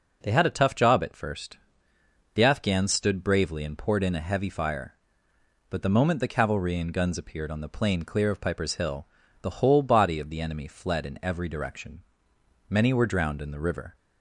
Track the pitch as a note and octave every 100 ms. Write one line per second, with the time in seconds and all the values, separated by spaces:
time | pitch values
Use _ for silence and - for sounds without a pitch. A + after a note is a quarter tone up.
0 | _ _ G#2 B2 E3+ - C3+ - A#2+ B2
1 | D#2+ - D2 D2 - - _ _ _ _
2 | _ _ _ - A#2+ C#3+ G#2 F#2+ F#2+ -
3 | G#2 F#2+ G2 G2 F2 D#2 D2+ D2+ - G#2
4 | F#2 E2 E2 G2 F#2+ - D#2 D2 B1+ _
5 | _ _ _ _ _ _ _ F#2+ F#2+ G#2
6 | D#3 D#3 - - A2 G#2 F2+ F2 E2+ F2
7 | F2+ F2 - D#2+ D2+ D#2 D2+ - G#2+ F2+
8 | E2 G#2+ G#2 G2 F#2 E2 D#2+ - E2 C#2
9 | - _ _ _ F#2+ - B2+ C#3+ C3+ A2+
10 | F#2+ D#2+ D2+ D#2+ D#2+ D2+ C#2+ - F#2 E2
11 | C#2+ C#2 F2+ F2 F2 D#2 C2+ - - D2+
12 | _ _ _ _ _ _ _ G2+ A#2+ B2+
13 | A2+ F#2+ D#2 D2 D2 D2 E2 D2+ - _
14 | _ _